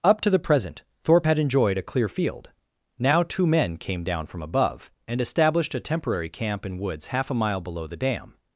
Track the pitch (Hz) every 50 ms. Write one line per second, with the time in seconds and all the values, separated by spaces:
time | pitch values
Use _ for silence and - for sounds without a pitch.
0 | - 180 214 - - 208 185 175 - - 151 135 98 82 76 - _ _ _ _
1 | _ - 160 175 170 160 156 151 151 139 123 135 117 101 95 92 90 - - 131
2 | 117 98 - - 175 113 65 57 - - _ _ _ _ _ _ _ _ _ -
3 | 120 135 147 170 175 170 - - 185 160 156 165 123 87 82 80 - - 92 87
4 | 85 90 87 82 78 - - 87 80 80 87 131 127 78 73 - - - _ _
5 | _ - 120 123 123 - - - 156 156 151 170 160 - - 123 - - 156 165
6 | - 127 104 87 82 82 - - 117 107 104 95 - 98 92 90 98 95 82 76
7 | - - - 127 139 - 135 117 110 107 101 95 87 90 85 85 80 76 85 78
8 | 131 135 117 - - - _ _ _ _ _